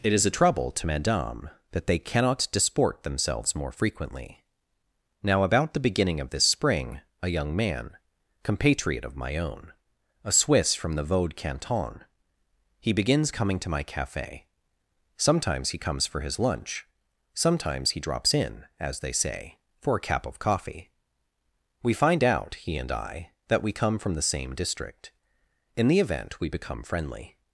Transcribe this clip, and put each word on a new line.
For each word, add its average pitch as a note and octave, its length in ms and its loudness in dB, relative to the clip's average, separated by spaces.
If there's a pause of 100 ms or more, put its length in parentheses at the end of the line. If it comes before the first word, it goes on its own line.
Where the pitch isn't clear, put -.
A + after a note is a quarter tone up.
It G#2+ 100 4
is G#2 120 4
a G2 60 4
trouble G#2+ 400 2
to - 160 -4
Madame D2 640 -2 (220)
that F2+ 120 -2
they F2 140 2
cannot B2 520 0
disport - 520 0
themselves C2+ 520 -2
more C#2 160 -4
frequently. - 720 -4 (800)
Now, G2 220 4
about B2 320 4
the D#3 40 2
beginning F#2+ 400 2
of C2 120 -6
this - 120 0
spring, D2+ 580 0 (200)
a F2+ 60 -2
young D#2 280 0
man E2+ 360 -2 (520)
compatriot G#2 640 2
of B1+ 100 -10
my C2+ 220 -4
own - 360 -6 (500)
a G#2 80 -4
Swiss - 420 4
from E2+ 200 -4
the D2+ 100 0
Vaud E2+ 320 0
canton C#2+ 680 -4 (760)
he A#2 140 0
begins C3 360 4
coming G2 300 0
to - 100 -6
my D2 140 0
cafe. - 640 -6 (680)
Sometimes F#2 520 2
he - 80 -6
comes D2 300 -2
for D2 140 -4
his C#2+ 180 -4
lunch - 480 -2 (480)
sometimes D2 560 0
he - 80 -6
drops C2+ 340 -2
in, A#1+ 300 -2 (160)
as C#2 220 -4
they C2+ 100 -6
say, - 480 -4 (220)
for B2 160 0
a - 80 -6
cap - 200 -2
of B1+ 140 -10
coffee. F2 500 -2 (960)
We A#2+ 100 4
find D3+ 300 4
out, G2 320 2
he D#2+ 220 -6
and B1+ 140 -6
I, A#1+ 400 -8 (180)
that A2+ 120 2
we G#2+ 120 -2
come A2 260 0
from G2 140 -2
the D2+ 80 -2
same C2 340 -4
district. - 560 -8 (640)
In A#2+ 140 4
the F3+ 100 4
event, D#2+ 400 -2
we E2 80 -2
become B1+ 360 -6
friendly." C#2 520 -6 (180)